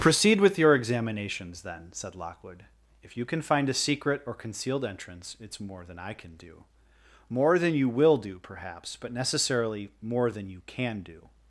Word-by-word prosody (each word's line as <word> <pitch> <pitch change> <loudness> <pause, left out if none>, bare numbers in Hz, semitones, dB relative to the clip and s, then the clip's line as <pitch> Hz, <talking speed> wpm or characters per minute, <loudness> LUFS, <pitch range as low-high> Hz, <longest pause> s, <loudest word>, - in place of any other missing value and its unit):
"Proceed 200 +6 +6
with 200 -1 +6
your 155 -2 +7
examinations, 110 -8 -3
then," 85 +2 -14
said 95 -3 -10
Lockwood; 85 -1 -14 0.4
"if - - -21
you 120 - -5
can 155 +6 -5
find 145 -3 +1
a - - 0
secret 145 +1 0
or 120 - -8
concealed 120 +6 -6
entrance, 90 -5 -11
it's 105 -2 -14
more 95 -4 -14
than 90 -1 -18
I 100 +4 -10
can 85 -6 -20
do." 85 -1 -23 0.7
"More 145 +9 +3
than 170 -2 +1
you 135 -2 +2
will 145 +5 +5
do, 100 -6 -11
perhaps, - - -13
but 120 -1 -11
necessarily 120 -6 -1
more 120 +2 -1
than 105 -3 -11
you 90 -1 -17
can 115 -6 -6
do." 85 -1 -22
115 Hz, 185 wpm, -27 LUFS, 95-140 Hz, 0.7 s, your